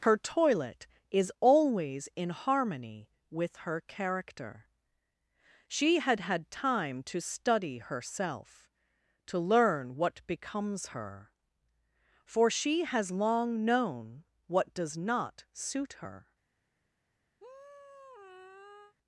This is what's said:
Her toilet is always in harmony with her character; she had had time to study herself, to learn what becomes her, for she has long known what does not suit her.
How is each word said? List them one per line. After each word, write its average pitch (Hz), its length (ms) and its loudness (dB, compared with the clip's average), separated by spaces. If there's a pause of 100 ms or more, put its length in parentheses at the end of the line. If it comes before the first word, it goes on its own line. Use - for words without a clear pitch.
Her 220 140 6
toilet 202 680 2 (240)
is 190 200 2 (100)
always 226 720 4
in 175 160 -4
harmony 147 800 -2 (180)
with 170 280 -4 (100)
her 165 140 -4
character; 185 840 -8 (1000)
she 320 320 2
had 247 220 2
had 170 280 -2
time 160 540 -2
to - 180 -6
study 190 560 -2
herself, 135 920 -8 (600)
to 190 100 -4
learn 175 580 4
what 165 300 -2
becomes 202 600 -6 (100)
her, 101 360 -10 (920)
for 226 240 4
she 302 340 0
has 214 280 -2
long 226 520 0
known 156 600 0 (240)
what 175 260 2
does 160 240 -4
not 180 560 -4
suit - 460 -8
her. 98 300 -14 (2750)